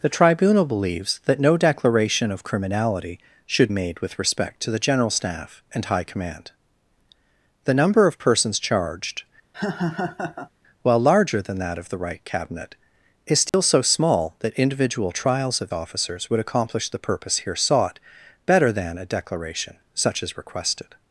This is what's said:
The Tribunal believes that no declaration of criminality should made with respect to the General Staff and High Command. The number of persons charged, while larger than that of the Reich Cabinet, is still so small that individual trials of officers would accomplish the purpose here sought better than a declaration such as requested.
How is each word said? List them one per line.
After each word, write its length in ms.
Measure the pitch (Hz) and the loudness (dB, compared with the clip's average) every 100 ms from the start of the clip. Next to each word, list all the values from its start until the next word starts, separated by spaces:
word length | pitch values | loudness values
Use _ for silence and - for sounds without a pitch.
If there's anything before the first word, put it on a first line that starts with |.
The 80 | 147 | -2
Tribunal 560 | - 170 165 190 214 | 4 4 6 4 4
believes 540 | 151 107 95 85 98 - | 2 0 0 -2 -6 -4
that 140 | - 135 | 0 4
no 180 | 143 170 | 4 4
declaration 720 | 170 139 123 113 107 - 110 | 2 4 2 4 2 0 -2
of 120 | 95 | -4
criminality 760 | - 107 98 101 113 92 87 87 _ _ | -4 -4 -2 0 0 -2 -6 -14 _ _
should 240 | - - 117 | -6 2 4
made 300 | 98 90 85 | 4 -2 -4
with 180 | - - | -8 -4
respect 440 | 95 - 90 _ | -4 -2 -6 _
to 100 | - | -6
the 80 | 110 | -2
General 300 | - 131 117 | 0 2 0
Staff 520 | - 95 82 73 - _ | -2 -4 -8 -12 -18 _
and 100 | - | -8
High 220 | - 95 87 | -2 -2 -2
Command. 460 | 101 87 76 - _ _ _ _ _ _ _ _ _ _ _ - | -6 -8 -10 -18 _ _ _ _ _ _ _ _ _ _ _ 0
The 80 | |
number 340 | 131 170 220 190 | 2 4 6 4
of 100 | - | 4
persons 400 | - 113 113 101 | 2 2 2 -2
charged, 680 | - 107 85 87 - - - _ _ - 202 160 175 165 175 - 170 - 120 _ _ _ | 0 0 0 -6 -10 -10 -14 _ _ -6 -6 -2 -4 -4 -6 -6 -10 -10 -18 _ _ _
while 180 | 123 117 | 2 4
larger 420 | 127 196 202 107 | 6 4 2 -2
than 160 | 95 95 | -4 -6
that 200 | 90 85 | -4 -6
of 100 | 85 | -8
the 100 | 92 | -8
Reich 280 | 87 82 - | -8 -8 -6
Cabinet, 500 | 92 80 82 - - _ _ _ _ - | -6 -6 -12 -12 -18 _ _ _ _ -2
is 140 | 151 | 0
still 220 | - 190 | 2 0
so 200 | 185 143 | 4 2
small 540 | 123 - 160 104 80 _ | 2 0 2 2 0 _
that 200 | 113 - | -6 0
individual 520 | 135 139 131 123 92 | 0 2 -2 0 -4
trials 500 | - 131 131 131 - | -2 -2 0 -2 -4
of 100 | - | -4
officers 560 | 85 80 95 - 87 - | -6 -6 -6 -6 -8 -2
would 120 | 113 | -2
accomplish 500 | 110 123 113 110 - | 0 -2 -2 -4 -6
the 80 | 110 | -6
purpose 400 | - 95 - - | -4 -4 -2 -4
here 180 | - 85 | -4 -4
sought 420 | - 135 92 - - - - _ | 2 2 2 -6 -20 -20 -20 _
better 260 | - 185 131 | 2 4 4
than 280 | 104 87 85 | 2 -4 -8
a 80 | 95 | -6
declaration 720 | 98 - 87 82 80 - - _ | -6 -4 -8 -6 -8 -10 -14 _
such 280 | - 113 - | -2 -2 -2
as 140 | 90 - | -8 -10
requested. 580 | - 90 - - - - _ | -12 -6 -6 -6 -12 -20 _